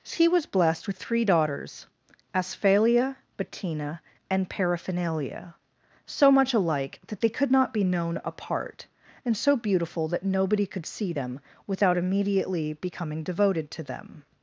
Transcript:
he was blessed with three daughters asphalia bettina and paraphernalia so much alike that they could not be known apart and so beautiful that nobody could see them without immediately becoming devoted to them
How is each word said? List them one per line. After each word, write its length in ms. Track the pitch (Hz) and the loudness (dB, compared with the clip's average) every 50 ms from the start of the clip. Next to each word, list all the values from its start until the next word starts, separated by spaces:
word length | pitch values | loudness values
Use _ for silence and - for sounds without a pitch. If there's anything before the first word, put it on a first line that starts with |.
| _ | _
he 240 | - - - 330 | -12 0 2 4
was 180 | 339 339 349 285 | 4 4 2 0
blessed 440 | _ - 190 175 160 165 - - | _ 2 2 4 4 2 0 -6
with 100 | - 190 | -8 -8
three 260 | - - - 233 233 233 | -8 -6 -2 -2 0 2
daughters 640 | 196 180 165 156 151 143 143 139 147 - - - _ _ _ _ _ - _ _ _ - | 4 4 4 4 0 -2 -6 -8 -12 -14 -18 -20 _ _ _ _ _ -20 _ _ _ -4
asphalia 800 | 185 180 - - - - 196 190 202 220 233 233 240 254 269 269 _ _ _ _ | -4 -4 -4 -8 0 4 4 4 6 4 4 4 2 2 0 -4 _ _ _ _
bettina 640 | - 190 _ - - - 170 160 151 147 147 160 160 _ - _ _ _ _ | -8 -6 _ -6 -6 -4 -4 -4 -2 -4 -6 -6 -8 _ -20 _ _ _ _
and 200 | 185 190 185 - | -2 -2 -2 -2
paraphernalia 1040 | - - 190 175 175 170 - - 175 180 175 165 160 156 143 - - - 185 175 - _ _ _ _ _ _ _ _ _ _ | -2 -2 0 0 0 -2 -4 -4 -4 -2 -2 -2 -2 -2 -4 -4 -6 -10 -12 -14 -18 _ _ _ _ _ _ _ _ _ _
so 260 | - - - 285 277 | -14 2 4 6 6
much 220 | 269 269 269 254 - | 6 6 4 2 2
alike 460 | 220 180 165 156 139 139 139 - - - | 0 2 2 0 0 -2 -6 -8 -16 -12
that 140 | - 214 - | -12 -4 0
they 80 | - 226 | 0 0
could 240 | 226 - 269 226 | 2 0 2 4
not 220 | 262 262 262 - | 4 4 4 2
be 100 | - 214 | 0 0
known 360 | 190 180 180 175 170 170 170 - - | 2 2 2 0 0 -2 -4 -4 -6
apart 600 | 160 - - - - 160 123 - - - - - _ _ _ _ - - - _ | -8 -8 -8 -6 -4 -4 -4 -4 -6 -10 -16 -20 _ _ _ _ -20 -20 -8 _
and 120 | 247 220 | -4 -2
so 200 | - - 285 285 | 0 2 0 0
beautiful 500 | 233 - 208 196 175 170 - - 175 160 160 | 2 2 0 2 2 0 -2 -2 -4 -2 -2
that 140 | 165 - | -2 -2
nobody 420 | - 196 190 190 196 185 208 196 202 | -2 0 0 0 2 2 2 0 0
could 220 | - - 185 156 | -2 -4 -8 -8
see 260 | - - - 220 180 | -8 -6 -6 -4 -4
them 300 | 160 143 127 127 123 139 _ - - _ _ | -2 -4 -4 -6 -8 -10 _ -20 -20 _ _
without 320 | - 196 - 208 185 180 | -6 -2 2 2 2 2
immediately 760 | 175 180 180 190 196 190 202 196 190 - 185 190 170 156 151 156 | 2 0 0 0 0 0 2 0 0 0 0 -2 -2 -2 -4 -6
becoming 500 | _ - 180 - - 175 151 151 160 151 | _ -8 -8 -6 -6 -6 -6 -6 -6 -6
devoted 460 | 185 175 175 208 196 185 165 151 151 | -4 0 2 2 2 2 0 -4 -6
to 100 | - - | -10 -10
them 420 | 147 - - - - - - 156 - _ _ _ | -10 -8 -10 -12 -12 -16 -18 -20 -20 _ _ _